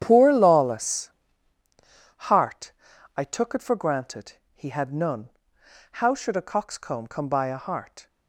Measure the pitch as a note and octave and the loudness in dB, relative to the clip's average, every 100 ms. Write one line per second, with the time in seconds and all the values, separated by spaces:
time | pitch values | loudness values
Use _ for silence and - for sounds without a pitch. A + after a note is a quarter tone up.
0 | - A#3 C4+ C4+ F#3+ D#3 B2+ A2 - - | 6 6 8 6 6 6 2 -4 -6 -8
1 | - _ _ _ _ _ _ _ _ _ | -10 _ _ _ _ _ _ _ _ _
2 | _ _ - G3 B2 - - _ _ _ | _ _ 0 2 2 -8 -20 _ _ _
3 | - - C#3 - A#3 B3+ - A3 D#3+ C#3 | -12 -10 -8 -4 -4 -4 -4 -4 -2 -4
4 | B2+ A2 - _ _ _ C#3+ C#3 C3+ C#3+ | -6 -16 -18 _ _ _ -8 -6 -6 -4
5 | E3 A#2 A#2+ _ _ _ _ - _ - | -4 -4 -12 _ _ _ _ -20 _ -2
6 | A#3+ C4+ - F#3+ - G#3 - - - B2 | -2 -2 -4 -6 -4 -6 -6 -18 -10 -10
7 | A2+ - C#3+ C#3 C3 C3 - D#3+ - - | -8 -8 -4 -2 -2 -6 -8 -10 -10 -20
8 | _ _ | _ _